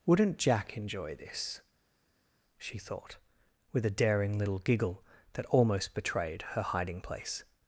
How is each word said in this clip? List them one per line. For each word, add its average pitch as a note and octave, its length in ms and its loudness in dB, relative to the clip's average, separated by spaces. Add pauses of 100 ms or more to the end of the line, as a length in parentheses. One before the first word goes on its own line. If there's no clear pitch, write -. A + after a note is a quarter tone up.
"Wouldn't F3+ 320 6
Jack A2+ 400 2
enjoy F#2+ 380 -6
this," - 460 -10 (960)
she - 200 -12
thought, - 400 -10 (540)
with A2+ 140 0
a G#2+ 40 2
daring G#2 480 2
little G2+ 200 -2
giggle G#2 460 0 (300)
that - 120 -6
almost A2+ 480 4
betrayed F2 480 -4
her - 200 -4
hiding F2+ 380 -4
place. - 440 -8 (240)